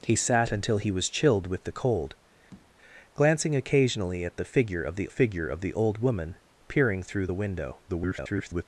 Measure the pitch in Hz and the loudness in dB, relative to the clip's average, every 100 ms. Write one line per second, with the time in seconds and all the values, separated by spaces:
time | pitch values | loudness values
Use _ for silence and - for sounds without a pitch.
0 | - 113 - 120 117 104 107 104 104 92 | 2 2 4 4 4 0 0 0 0 -2
1 | - - 156 101 90 90 - - 127 101 | -2 2 4 4 0 -6 -6 -4 0 0
2 | 71 - _ _ _ - _ _ - - | -4 -10 _ _ _ -20 _ _ -20 -20
3 | - - 147 160 160 143 - 143 127 113 | -16 2 2 4 0 -2 4 4 4 2
4 | 90 90 87 - 90 139 113 85 69 87 | -2 -2 -6 -6 0 2 2 -2 -4 -4
5 | 90 - 123 90 76 78 95 - 110 104 | -6 0 0 2 -4 -4 -4 0 -2 0
6 | 127 101 80 - _ _ _ 156 123 95 | -2 -2 -6 -10 _ _ _ 0 2 0
7 | 90 101 92 92 104 87 69 - - 87 | -4 -4 -2 -2 -4 -4 -8 -10 -6 -4
8 | 90 92 67 101 - 85 | -2 -4 -4 -6 -4 -6